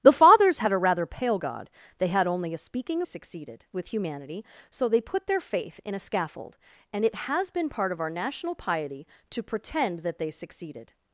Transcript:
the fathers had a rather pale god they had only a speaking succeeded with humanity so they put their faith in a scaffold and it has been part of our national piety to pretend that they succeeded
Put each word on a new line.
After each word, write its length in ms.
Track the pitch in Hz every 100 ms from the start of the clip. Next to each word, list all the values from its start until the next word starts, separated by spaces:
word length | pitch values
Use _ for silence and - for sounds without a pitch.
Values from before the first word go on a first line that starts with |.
the 100 | 269
fathers 460 | - 320 427 392 -
had 120 | 214
a 80 | 190
rather 260 | 185 175
pale 320 | 170 - 247 202
god 340 | 143 113 101 - - _
they 100 | 185
had 180 | 190 180
only 280 | 180 170
a 40 | 165
speaking 440 | - 247 254 330
succeeded 640 | 359 170 - 170 147 117 _ 185
with 180 | 175
humanity 500 | 220 175 143 139 175 - - -
so 160 | - 240
they 140 | 226
put 260 | - 381 -
their 120 | 392
faith 400 | - 190 - -
in 100 | -
a 60 | 196
scaffold 580 | - 196 160 - 104 - - - _
and 120 | 208 220
it 80 | 202 -
has 220 | 302 392
been 180 | 349 311
part 220 | - 190
of 80 | 170
our 100 | 160
national 460 | 165 220 - 339 349
piety 500 | - 165 143 139 - - _
to 140 | -
pretend 560 | - 214 - 311 233 170
that 180 | 170 170
they 140 | 156
succeeded 600 | - 165 - 160 120 113 _ _